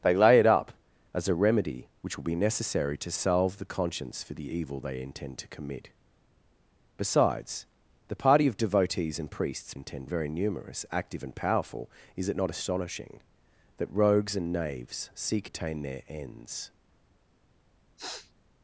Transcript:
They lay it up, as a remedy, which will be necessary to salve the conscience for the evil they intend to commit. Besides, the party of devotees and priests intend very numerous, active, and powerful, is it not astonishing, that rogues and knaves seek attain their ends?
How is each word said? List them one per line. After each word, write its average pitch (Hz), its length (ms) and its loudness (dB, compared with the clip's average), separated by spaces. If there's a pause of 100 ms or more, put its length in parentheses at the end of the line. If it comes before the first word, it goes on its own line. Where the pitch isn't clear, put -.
They 90 140 6
lay 113 240 10
it 107 80 8
up, 107 260 4 (400)
as 87 140 -2
a 92 80 4
remedy, 87 540 2 (120)
which - 160 -8
will 69 60 -10
be 82 120 0
necessary 85 640 0
to 87 120 -8
salve 92 480 2
the - 60 -8
conscience 82 580 -4
for - 100 -12
the 73 160 -8
evil 71 300 -4
they 65 220 -6
intend 67 360 -10
to - 100 -14
commit. 71 440 -10 (1040)
Besides, 87 680 0 (420)
the 101 80 -6
party 143 320 6
of 113 100 0
devotees 92 600 0
and 76 100 -6
priests - 440 -6
intend 69 360 -10
very 80 200 -2
numerous, 82 640 -4
active, 87 340 -6
and 65 100 -10
powerful, 87 560 -2 (260)
is 92 120 -2
it 95 80 -2
not 92 140 0
astonishing, - 720 -6 (560)
that - 140 -4
rogues 104 440 4
and 85 160 -2
knaves 73 600 -6
seek - 360 -4
attain 78 380 -6
their 67 240 -8
ends? 58 680 -12 (1900)